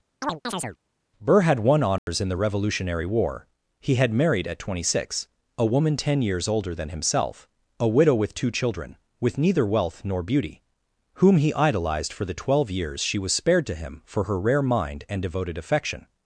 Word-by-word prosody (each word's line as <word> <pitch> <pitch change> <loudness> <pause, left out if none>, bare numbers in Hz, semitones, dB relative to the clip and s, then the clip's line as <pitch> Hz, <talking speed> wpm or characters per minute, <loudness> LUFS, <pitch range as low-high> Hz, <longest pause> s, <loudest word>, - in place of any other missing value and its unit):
Burr 205 - +6
had 150 -8 +3
won 140 +6 +4
honors 90 -3 -1
in 100 - -2
the 90 - -2
Revolutionary 100 -4 -1
War. 110 +5 -2 0.3
He 135 - +1
had 130 -2 +3
married 150 +8 +2
at - - -8
twenty 95 -7 -6
six, - - -1 0.3
a 115 - +3
woman 145 +5 +2
ten 145 0 +1
years 95 -4 -1
older 105 -5 -1
than 80 - -7
himself, 75 0 -2 0.3
a 115 - +2
widow 150 +6 +6
with 105 -3 -1
two 125 - -2
children, 120 -2 -4 0.2
with 120 +2 -1
neither 160 - +3
wealth 110 +2 -1
nor 95 -2 -3
beauty, 135 - -2 0.5
whom 185 -1 +7
he 150 0 +2
idolized 85 - 0
for - - -5
the - - -6
twelve 140 -4 +1
years 85 -7 -4
she 105 - 0
was 95 -2 0
spared 170 -3 +3
to 100 - -5
him, 80 -1 -12
for 105 +4 -2
her 100 -3 -2
rare 125 +8 +2
mind 105 - -1
and 100 -2 -4
devoted 95 -2 -5
affection. 80 -2 -2
110 Hz, 185 wpm, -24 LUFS, 90-140 Hz, 0.5 s, whom